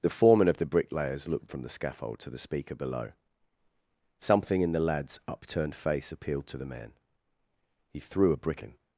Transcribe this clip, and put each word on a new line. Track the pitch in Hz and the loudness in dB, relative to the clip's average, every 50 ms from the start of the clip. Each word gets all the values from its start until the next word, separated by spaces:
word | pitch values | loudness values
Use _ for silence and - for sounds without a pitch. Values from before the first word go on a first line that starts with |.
The | - 85 | 0 0
foreman | - - 113 113 113 107 95 | 4 6 8 8 10 8 6
of | 87 80 | 4 4
the | - 82 | 2 -2
bricklayers | 69 85 85 82 - - 76 73 67 67 71 - | 0 0 0 0 0 -4 -4 -4 -4 -4 -6 -4
looked | 82 80 - - - | -4 -4 -4 -6 -8
from | - 69 | -10 -10
the | 62 60 | -8 -8
scaffold | - - - 69 67 - - 57 57 - | -8 -6 -6 -8 -6 -8 -10 -10 -10 -10
to | - - | -12 -12
the | 60 64 | -8 -10
speaker | - - 78 73 67 - 69 | -8 -4 -6 -6 -6 -8 -10
below. | 58 71 65 64 60 57 53 - _ _ _ _ _ _ _ _ _ _ _ _ _ _ _ _ _ _ _ _ _ | -8 -6 -6 -6 -6 -8 -10 -14 _ _ _ _ _ _ _ _ _ _ _ _ _ _ _ _ _ _ _ _ _
Something | - - 104 104 - - 98 92 | 2 4 4 4 4 0 0 2
in | 90 85 | 2 2
the | 82 80 | 2 2
lad's | 80 82 78 73 71 69 - - _ - | 2 2 0 -2 -4 -6 -8 -8 _ -10
upturned | - - - - - 85 78 76 73 | -12 -10 -10 -6 -4 -2 -2 -2 -6
face | - - 78 76 69 - - | -4 -2 -2 -2 -2 -4 -6
appealed | 80 - - 80 73 69 69 | -8 -6 -6 -4 -4 -4 -6
to | - - | -8 -10
the | 65 65 | -10 -10
man. | 67 64 60 55 55 _ _ _ _ _ _ _ _ _ _ _ _ _ _ _ _ _ _ _ _ | -10 -10 -12 -14 -16 _ _ _ _ _ _ _ _ _ _ _ _ _ _ _ _ _ _ _ _
He | _ 73 | _ -14
threw | - - - 95 98 87 | -12 -6 2 4 6 6
a | 76 | 6
brick | 64 - 80 71 - | 2 0 -4 -4 -4
him. | 53 55 60 _ _ _ _ | -10 -16 -18 _ _ _ _